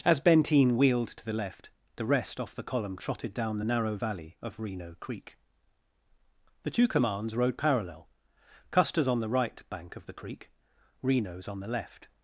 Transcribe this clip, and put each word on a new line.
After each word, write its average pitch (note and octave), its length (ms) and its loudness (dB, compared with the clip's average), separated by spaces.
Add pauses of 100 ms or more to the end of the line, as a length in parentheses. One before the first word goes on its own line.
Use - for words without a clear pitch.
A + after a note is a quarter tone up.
As D#3+ 160 4
Benteen D3 580 6
wheeled B2 320 4
to - 140 -18
the A2 100 -4
left, G#2+ 360 -6 (260)
the A2+ 100 -4
rest B2 340 0
off A#2 160 -8
the A2+ 80 -8
column G2+ 340 -4
trotted - 380 -6
down A2 220 -2
the G#2+ 80 -2
narrow A2 340 0
valley G2 460 -6
of A2+ 180 -8
Reno F2+ 400 -8
Creek. - 380 -12 (1300)
The D3 80 -4
two A#3+ 180 4
commands A2 480 0
rode B2+ 200 2
parallel, A2 520 -2 (640)
Custer's D#3+ 360 2
on B2 140 2
the A2 80 -4
right B2 400 -2
bank F2 260 -12
of F#2 100 -14
the - 80 -14
creek, - 380 -12 (500)
Reno's G#2 460 0
on G2+ 140 -6
the G2+ 80 -8
left. - 400 -8 (140)